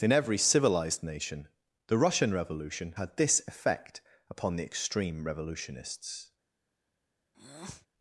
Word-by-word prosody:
In 110 +2 +4
every 130 -7 +4
civilized 85 - +5
nation 75 -1 -7 0.4
the 110 - +3
Russian 175 - +4
revolution 85 0 -6
had - - -8
this - - +6
effect - - -3 0.3
upon 95 -2 -4
the 85 - -4
extreme 85 -6 -3
revolutionists. 80 -4 -8
85 Hz, 105 wpm, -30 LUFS, 80-105 Hz, 0.4 s, this